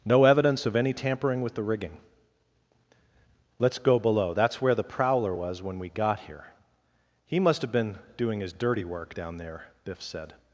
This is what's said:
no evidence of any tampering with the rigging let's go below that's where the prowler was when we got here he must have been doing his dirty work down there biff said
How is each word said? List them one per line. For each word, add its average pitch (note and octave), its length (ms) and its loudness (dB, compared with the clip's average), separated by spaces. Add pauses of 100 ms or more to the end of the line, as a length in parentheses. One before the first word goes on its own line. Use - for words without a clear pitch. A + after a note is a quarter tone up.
no B2+ 220 6
evidence C#3 400 4
of A2 100 0
any B2+ 180 2
tampering C3 480 -2
with A#2+ 140 -6
the A2+ 80 -4
rigging G2 380 -4 (1600)
let's B2 200 2
go B2 220 4
below G#2 340 2
that's G#2+ 260 0
where C3 140 4
the A2 100 0
prowler B2+ 500 0
was F2+ 300 -6
when F#2 180 -8
we F#2 100 -10
got G#2+ 320 -2
here D2+ 320 -18 (720)
he E3 140 -2
must F3 220 2
have A#2+ 100 -6
been A2 280 -2 (160)
doing A2+ 240 -2
his F2+ 140 -6
dirty A2 320 -2
work E2+ 300 -10
down E2+ 240 -8
there E2 360 -14 (100)
biff F#2 180 -12
said D#2 340 -12 (180)